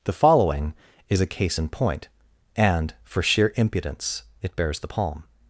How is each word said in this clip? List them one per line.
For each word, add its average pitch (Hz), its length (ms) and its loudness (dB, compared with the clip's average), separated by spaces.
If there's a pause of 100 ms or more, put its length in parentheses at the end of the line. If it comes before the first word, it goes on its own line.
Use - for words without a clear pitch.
The 95 80 -4
following 82 600 2 (360)
is 95 100 2
a 92 60 4
case - 340 -4
in 78 120 -4
point, - 380 -4 (480)
and 85 460 2
for - 180 -4
sheer 107 360 2
impudence, 95 680 -2 (200)
it 92 120 -6
bears 80 240 -2
the - 80 -10
palm. 78 400 -6 (260)